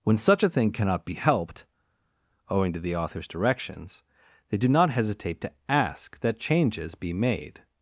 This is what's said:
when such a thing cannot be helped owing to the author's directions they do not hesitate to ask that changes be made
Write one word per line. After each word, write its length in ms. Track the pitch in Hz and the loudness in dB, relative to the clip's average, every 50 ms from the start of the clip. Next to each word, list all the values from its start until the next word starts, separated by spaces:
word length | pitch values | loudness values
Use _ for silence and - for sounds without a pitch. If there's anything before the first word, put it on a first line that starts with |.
| _ | _
when 140 | 110 110 | 4 2
such 260 | 107 - 185 202 196 | 4 6 4 6 6
a 80 | 208 180 | 4 2
thing 220 | - 135 113 107 | 2 2 2 2
cannot 320 | 107 - 104 95 92 82 _ | 2 0 0 0 0 0 _
be 100 | - - | -8 -10
helped 520 | - - 156 139 98 85 - - - - _ _ _ _ _ _ _ _ _ _ _ _ _ _ _ _ - | -2 0 0 0 0 -2 -6 -10 -20 -20 _ _ _ _ _ _ _ _ _ _ _ _ _ _ _ _ -2
owing 240 | 95 98 95 90 82 | 0 0 2 0 -2
to 60 | 85 | -4
the 160 | 85 87 85 | -4 -4 -2
author's 320 | 85 82 82 - 98 - | -2 -4 -4 -6 -10 -12
directions 760 | - - 82 98 123 131 - - - 78 80 - 95 - - _ _ _ _ _ _ _ _ _ _ | -10 -6 0 0 0 0 0 -6 -14 -12 -14 -14 -16 -18 -20 _ _ _ _ _ _ _ _ _ _
they 80 | - | -2
do 100 | 101 120 | 0 2
not 220 | 123 135 160 180 165 | 4 4 4 4 4
hesitate 500 | 120 123 113 107 101 - - 90 82 - | 2 0 0 0 -2 -4 -6 -8 -6 -6
to 100 | - - _ _ _ | -8 -10 _ _ _
ask 520 | - 139 147 120 78 76 - - - - - | 0 0 0 0 0 -4 -10 -16 -20 -12 -4
that 180 | - 117 117 - | -4 -4 -2 -4
changes 560 | - - 156 170 160 117 - 82 78 82 - | -2 0 2 4 4 2 0 -2 -10 -10 -10
be 180 | _ 95 85 | _ -6 -4
made 500 | 85 92 117 127 107 78 71 - - - _ _ _ _ | -2 0 0 0 -2 -2 -6 -12 -16 -20 _ _ _ _